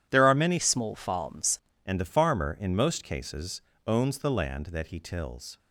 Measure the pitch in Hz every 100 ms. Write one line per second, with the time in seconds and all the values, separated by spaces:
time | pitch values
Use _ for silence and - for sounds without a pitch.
0 | _ 131 135 139 170 175 - 127 110 104
1 | - 90 73 76 - - _ _ - 92
2 | 90 151 160 120 73 - 98 92 151 -
3 | - 71 65 73 87 - _ _ - 113
4 | 135 139 147 120 71 69 76 82 80 82
5 | - 90 71 60 - - _